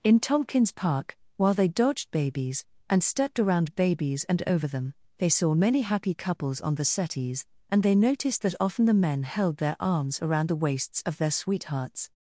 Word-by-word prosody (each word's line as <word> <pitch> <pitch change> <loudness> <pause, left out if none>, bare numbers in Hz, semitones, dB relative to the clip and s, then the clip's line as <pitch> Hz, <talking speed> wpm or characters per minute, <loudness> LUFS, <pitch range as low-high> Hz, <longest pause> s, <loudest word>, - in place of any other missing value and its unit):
In 225 +1 +7
Tompkins 260 -4 +2
Park, 150 -7 -3 0.2
while 195 0 +4
they 195 -2 +3
dodged 240 - 0
babies 135 -3 -3 0.2
and 190 -2 +4
stepped 275 - +1
around 175 -7 +1
babies 160 -7 0
and 180 -1 -1
over 175 -4 +1
them, 135 -1 -6 0.2
they 180 - +2
saw 165 0 +4
many 220 - +3
happy 205 -5 -2
couples 155 -7 -4
on 155 - -2
the 150 0 -3
settees, 135 -6 -1 0.2
and 200 0 +3
they 200 -1 +4
noticed 255 +6 +2
that 195 -4 -1
often 195 +5 +1
the 225 -1 +5
men 155 -8 +2
held 165 +4 -2
their 150 0 -2
arms 145 -7 -1
around 160 -1 0
the 170 - -1
waists 145 -4 -2
of 170 -3 -4
their 155 -2 0
sweethearts. 150 -7 -3
175 Hz, 185 wpm, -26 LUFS, 150-200 Hz, 0.2 s, In